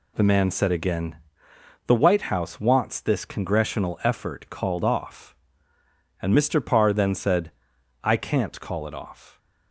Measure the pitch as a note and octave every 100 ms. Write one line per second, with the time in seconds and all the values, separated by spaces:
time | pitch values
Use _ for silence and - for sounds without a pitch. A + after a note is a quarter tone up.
0 | _ - G2+ G2+ F#2+ - F#2+ F2 F#2 E2+
1 | E2 D#2 - _ _ - - _ - A#2+
2 | D#3 G3+ - F#2 E2+ - G#2+ C3 F2+ -
3 | - G#2 - - F#2+ G#2+ G#2+ - F#2 E2+
4 | A#2+ A#2+ F2 D2 - - G#2 F2 G#2+ A2
5 | - - - _ _ _ _ _ _ _
6 | _ _ F#2 B2 D3 D#3 - A#2 G#2+ G#2
7 | G2 G2 G2+ F2+ E2 _ _ _ _ _
8 | G#2+ A2+ - C#3+ G#2 - - E2+ D2+ D2
9 | - - - _ _ _ _